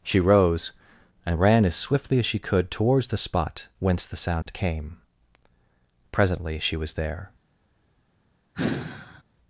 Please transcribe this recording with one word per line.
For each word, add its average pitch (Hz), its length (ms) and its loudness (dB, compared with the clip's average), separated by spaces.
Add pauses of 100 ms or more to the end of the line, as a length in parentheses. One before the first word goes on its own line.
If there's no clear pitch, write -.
She - 160 2
rose 90 520 4 (540)
and 85 140 0
ran 104 260 6
as 85 100 0
swiftly - 440 0
as 110 60 0
she - 140 -4
could 92 320 -2
towards 127 360 0
the 110 100 -4
spot - 520 -4 (100)
whence 92 280 0
the 90 100 -10
sound 82 360 -2
came. 80 460 -6 (1120)
Presently 82 480 0
she - 180 -4
was 78 180 -4
there. 78 360 -6 (2250)